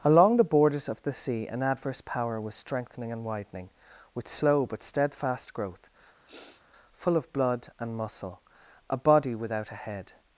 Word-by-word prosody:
Along 175 +10 +8
the 235 - +8
borders 150 -4 +3
of - - -7
the 145 - -3
sea 115 -4 +1
an 120 +3 -6
adverse 135 0 -1
power 115 -2 -4
was 110 0 -4
strengthening 125 -3 -2
and 115 0 -8
widening, 100 -4 -8 0.5
with - - -8
slow 145 -2 +4
but 110 -2 -9
steadfast 140 -3 0
growth, 95 -4 -9 1.0
full 175 -2 +1
of 150 - -5
blood 125 -3 0
and 115 -1 -7
muscle, 110 -1 -6 0.5
a 135 - 0
body 135 -2 +4
without 110 -1 -5
a - - -11
head. 100 -4 -11
125 Hz, 160 wpm, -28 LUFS, 110-145 Hz, 1.0 s, Along